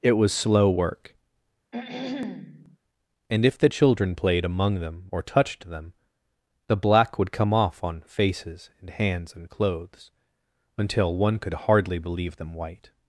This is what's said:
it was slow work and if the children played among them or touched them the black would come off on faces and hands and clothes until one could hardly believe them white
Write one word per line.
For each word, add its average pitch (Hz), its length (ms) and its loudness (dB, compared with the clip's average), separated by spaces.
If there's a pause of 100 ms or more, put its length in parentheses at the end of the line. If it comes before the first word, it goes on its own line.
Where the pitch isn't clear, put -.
it 120 160 4
was 107 160 4
slow 104 340 4
work 90 480 0 (2250)
and 110 140 2
if 131 120 2
the - 120 4
children 107 480 2
played 87 280 0
among 92 360 0
them 82 280 -10
or 87 140 -6
touched - 460 -2
them 82 240 -14 (760)
the 110 100 2
black 107 400 4
would 95 120 0
come 104 220 0
off 107 320 0
on 82 180 -6
faces - 680 -4 (100)
and 92 80 -18
hands 90 460 -4
and 85 160 -18
clothes 90 640 -6 (680)
until 101 360 0
one 104 240 0
could - 300 -6
hardly 92 300 2
believe 87 400 -8
them 82 160 -12
white 82 380 -12 (160)